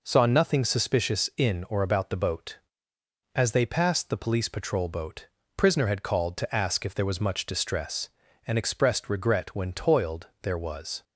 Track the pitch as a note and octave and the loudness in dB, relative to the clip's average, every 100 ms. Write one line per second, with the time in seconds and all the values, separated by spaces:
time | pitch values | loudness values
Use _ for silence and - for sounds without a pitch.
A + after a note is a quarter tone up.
0 | - C#3 A#2+ B2+ E3 C#3+ A#2+ A#2+ - B2+ | 4 4 6 4 4 2 2 0 2 0
1 | - G#2+ - - B2+ F2 F2 G2+ F#2+ G2+ | 2 -2 -2 0 0 0 -2 0 2 2
2 | - F#2 F#2 E2 - - _ _ _ _ | 0 -2 0 -2 -8 -18 _ _ _ _
3 | _ _ _ - B2 B2 A#2+ - F3+ E3 | _ _ _ -2 2 2 0 0 0 0
4 | - A2 A#2 A#2 - G#2 - G2 F2 F2 | -4 -4 0 0 0 -6 -4 -2 -2 -4
5 | D#2+ - - _ _ - G3 D#3 G#2+ G2+ | -8 -10 -20 _ _ 2 2 4 0 -2
6 | - G2 E2+ F2 - A#2 F#2+ - G2 - | 0 0 0 -4 -2 -2 0 -2 -4 -2
7 | G2 F2+ G#2 F#2 - F#2 - F2 D2+ - | -2 0 -2 -2 -6 -6 -2 -4 -4 -8
8 | - _ _ _ - A#2 - - C3 G#2 | -10 _ _ _ -2 -2 -2 2 2 2
9 | - G2+ A2+ G2+ - G2+ F#2 - - D3+ | -4 -2 2 0 0 -4 -4 -2 2 2
10 | E2+ E2 - _ G2+ F2 E2 D2+ D#2 - | 2 -6 -12 _ -4 -4 -4 -8 -10 -12
11 | _ | _